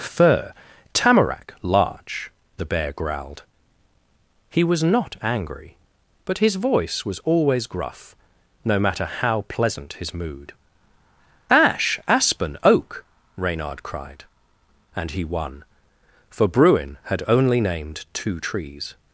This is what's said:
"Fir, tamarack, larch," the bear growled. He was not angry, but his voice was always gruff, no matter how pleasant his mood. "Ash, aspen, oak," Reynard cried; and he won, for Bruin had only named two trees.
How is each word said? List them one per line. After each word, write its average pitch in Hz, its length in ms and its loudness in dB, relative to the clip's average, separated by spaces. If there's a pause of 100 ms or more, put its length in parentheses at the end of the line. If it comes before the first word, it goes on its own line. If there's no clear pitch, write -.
"Fir, - 520 2 (400)
tamarack, 175 680 2
larch," - 680 0 (260)
the 82 80 -4
bear 78 260 -2
growled. 73 520 -8 (1040)
He 175 140 2
was 170 200 2
not 196 380 2
angry, 104 560 -6 (480)
but 185 140 -4
his 214 160 2
voice 190 500 -2
was 98 140 -4
always 143 480 2
gruff, - 480 -10 (500)
no 107 140 2
matter 98 260 0
how 110 420 -2
pleasant 107 460 -4
his - 180 -8
mood. 76 420 -8 (1000)
"Ash, - 560 2
aspen, 92 560 0
oak," - 420 4 (320)
Reynard 80 460 -4
cried; 69 420 -12 (680)
and 82 160 -6
he 90 120 -4
won, 76 400 -6 (640)
for - 180 2
Bruin 92 560 4
had - 240 -4
only 123 340 4
named 80 520 -4
two 90 260 -4
trees. 71 560 -8 (180)